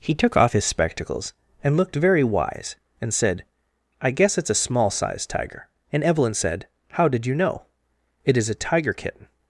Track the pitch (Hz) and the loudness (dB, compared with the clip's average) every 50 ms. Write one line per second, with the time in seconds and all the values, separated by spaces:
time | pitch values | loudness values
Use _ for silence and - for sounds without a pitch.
0 | - - 156 - - 233 - - 113 120 - 104 - - - - 82 82 - - | -2 -2 0 2 2 2 6 4 4 4 4 0 0 0 0 0 -2 -2 -2 -8
1 | 82 - 64 - - - _ _ _ _ _ _ - 143 143 165 185 180 - 147 | -8 -6 -6 -8 -8 -10 _ _ _ _ _ _ -2 0 2 2 0 0 -2 0
2 | 160 185 190 160 135 117 104 90 65 - - - - - - _ _ _ _ _ | 2 4 4 4 2 2 2 0 -2 -2 -6 -10 -12 -14 -16 _ _ _ _ _
3 | 117 113 107 - 117 101 87 90 - _ _ _ _ _ _ _ _ _ _ _ | -6 -4 -2 0 0 0 0 -2 -8 _ _ _ _ _ _ _ _ _ _ _
4 | - 131 127 139 190 202 - 185 156 - 107 - - - 123 123 113 98 - - | -4 -2 2 2 2 2 2 -2 -2 0 -2 -2 0 0 0 2 2 2 0 -2
5 | - 50 50 - - - - - 62 - - - - _ _ _ _ _ - 147 | -4 -4 -4 -8 -10 -6 -6 -6 -6 -6 -10 -18 -20 _ _ _ _ _ -4 0
6 | 147 165 170 156 131 113 104 - - 85 82 95 - _ _ _ _ _ - - | 2 2 2 4 2 2 0 -2 -2 -2 -4 -4 -8 _ _ _ _ _ 0 2
7 | 175 151 127 117 117 127 131 156 190 175 - - - _ _ _ _ _ _ _ | 2 2 2 0 -2 -2 0 0 0 -2 -2 -6 -12 _ _ _ _ _ _ _
8 | _ _ _ _ _ - 131 123 107 113 104 - - - 165 170 156 110 92 - | _ _ _ _ _ 2 2 2 2 0 -4 -6 -2 0 0 0 0 -2 -6 -4
9 | - - - _ - _ _ _ _ | -8 -10 -10 _ -20 _ _ _ _